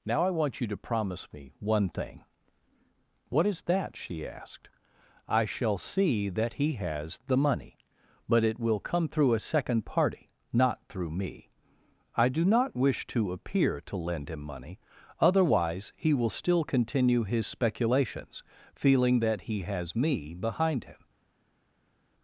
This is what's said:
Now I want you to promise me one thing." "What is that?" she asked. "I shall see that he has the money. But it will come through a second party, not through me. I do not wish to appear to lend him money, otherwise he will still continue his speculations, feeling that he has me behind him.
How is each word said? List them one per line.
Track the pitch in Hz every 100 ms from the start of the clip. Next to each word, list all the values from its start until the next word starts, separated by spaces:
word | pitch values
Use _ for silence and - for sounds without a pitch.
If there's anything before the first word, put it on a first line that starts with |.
Now | 110 127
I | 185
want | 170 147 -
you | 113
to | 101
promise | - 113 101 90 -
me | 76 67 _
one | 101 107 95
thing." | - 60 - - _ _ _ _ _ _ _ _ _ _
"What | 139
is | 190 185
that?" | - 190 151
she | - - 82 69
asked. | 55 - - - _ _ _ _ _ -
"I | 110
shall | 113 - 117 101
see | - - 196 110 101
that | 92 117
he | - 147
has | 123 90 76 80 - -
the | 131
money. | 143 95 - _ _ _ _ _ -
But | 113
it | 110 113
will | 113 107
come | - 175 160
through | - 139
a | 113
second | - 156 - 117
party, | - - 135 - _ _ _
not | 120 127 - _
through | 92 85
me. | 85 95 - _ _ _ _ _ _ _
I | - 123
do | 135
not | 175 226 262
wish | 123 135 123 -
to | 120 98
appear | 92 - - 107 73
to | - 95
lend | 82 82 73
him | 76
money, | 73 67 71 98 _ - - -
otherwise | 165 185 175 104 85 90 -
he | _ 151
will | 139 117
still | - - 175
continue | 156 127 113 135 127 123
his | 101 117
speculations, | 110 - 113 - 117 131 127 - - - _ - -
feeling | _ 139 135 123 123
that | 110 107
he | - 107
has | 90 95 87 113
me | 156 113 73
behind | 87 113 - 160 147 -
him. | - _ _ _ _ _ _ _ _ _ _ _ _